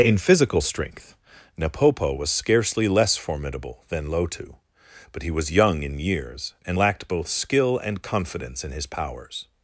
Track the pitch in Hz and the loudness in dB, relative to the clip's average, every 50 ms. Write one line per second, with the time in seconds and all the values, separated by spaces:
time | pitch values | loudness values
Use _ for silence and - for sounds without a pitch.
0 | 123 113 110 98 - - 185 165 143 - - 82 - - - - 76 - - - | 6 4 4 4 6 6 6 6 6 4 4 0 0 0 -4 -6 -6 -6 -8 -18
1 | - - - _ _ _ - - - _ _ - 80 78 - - 139 151 139 - | -20 -20 -20 _ _ _ -20 -20 -20 _ _ -4 -4 -4 0 4 4 4 6 4
2 | 82 71 67 69 71 - - - - - 110 117 107 - - 117 113 101 95 107 | -2 -2 -2 -2 -4 -4 -4 -2 2 4 4 4 4 2 -2 0 0 4 4 4
3 | 110 101 - - - - 78 73 73 69 65 69 65 64 62 _ _ _ 87 78 | 4 4 2 -2 -2 -6 -6 -4 -4 -6 -8 -8 -10 -10 -12 _ _ _ -6 -6
4 | 73 73 80 85 90 85 - - - - - _ _ _ _ _ _ - - - | -4 -2 0 0 -2 -2 -4 -10 -14 -16 -16 _ _ _ _ _ _ -20 -20 -20
5 | - - - 80 82 85 80 80 78 76 82 101 107 104 82 76 71 71 71 71 | -20 -14 -12 -8 -6 -2 -2 -2 -2 2 4 4 4 4 2 0 -4 -6 -6 -4
6 | 78 95 95 76 65 60 60 65 - - _ _ _ - 90 90 101 104 98 - | -2 -2 -2 -2 -4 -10 -12 -12 -14 -14 _ _ _ -4 0 2 2 2 2 -2
7 | - - 92 85 80 - - - - - 135 139 131 127 127 120 - 110 104 95 | -6 -4 -4 -4 -4 -4 -6 -6 -4 0 0 2 2 2 0 -2 -2 -6 -6 -6
8 | - - - 104 90 - - - - 60 64 - - 73 71 73 71 - - - | -6 -2 -2 -2 -2 -2 -6 -8 -8 -8 -10 -10 -10 -8 -8 -8 -8 -8 -6 -6
9 | 78 69 62 60 62 - - - - _ _ _ | -6 -6 -8 -10 -14 -14 -16 -16 -16 _ _ _